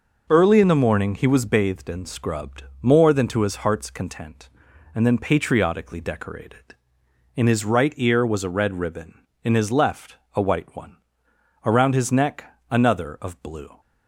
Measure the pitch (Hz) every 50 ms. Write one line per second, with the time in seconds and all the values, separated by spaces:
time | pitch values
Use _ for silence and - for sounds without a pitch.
0 | _ _ _ _ _ _ 160 160 185 202 220 220 202 185 165 143 131 113 107 101
1 | 98 101 98 - - 131 135 135 120 104 - 110 101 95 92 - - - 85 92
2 | 87 - - - - 95 78 73 73 69 - - - - - - - 120 143 160
3 | 165 156 147 135 123 107 - 117 104 101 - - - 107 107 104 - - - -
4 | 95 87 - - 82 78 76 _ - _ _ _ _ _ _ - - - - 113
5 | 113 123 123 113 - - 147 151 - - 135 110 92 82 82 80 - - - 87
6 | 82 95 - - - - - - - - - - _ _ - _ _ _ _ _
7 | _ _ _ _ _ _ _ 135 120 117 117 107 104 104 117 120 139 151 - -
8 | 123 120 120 120 123 113 107 98 95 92 87 98 104 101 95 90 87 85 80 85
9 | 82 82 - _ _ _ _ _ _ 117 113 113 107 101 117 143 147 110 87 -
10 | - - - _ _ _ _ 104 101 95 92 85 - _ _ - 78 78 - _
11 | _ _ _ _ _ _ _ _ _ _ _ _ - 117 107 123 131 135 127 131
12 | 120 - 127 131 143 147 - - - - _ _ _ _ 120 120 123 123 107 87
13 | 82 73 78 - - 92 87 _ - - 80 78 69 - - _ _ _ _ _
14 | _